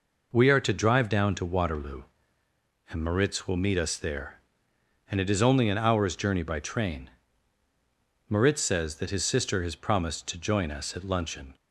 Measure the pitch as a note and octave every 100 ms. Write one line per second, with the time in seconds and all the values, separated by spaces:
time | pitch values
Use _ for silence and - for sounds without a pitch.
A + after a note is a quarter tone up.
0 | _ _ _ A#2 C3 C#3 - F#2 G#2 B2+
1 | A2 G#2+ G2+ F#2 F2+ F2+ F2 D#2 C#2+ C2+
2 | - _ _ _ _ _ _ _ _ E2
3 | D#2+ F2+ G2 - - F2+ G2 F2+ D#2+ -
4 | E2+ C#2+ C#2 - _ _ _ _ _ _
5 | _ G2+ F#2 G2 A#2+ C3+ A2 G2 A2+ A2
6 | G2 - G2+ F#2 D#2+ D#2 - - G2+ D2
7 | C2 _ _ _ _ _ _ _ _ _
8 | _ _ _ G#2 C3+ D3 - F2+ D#2+ -
9 | F#2 G2 - C3 - G2 F2 - - G2+
10 | E2 - - F2+ D#2+ G#2 E2 D2 - F2+
11 | F#2+ F#2 D#2+ - C#2 - _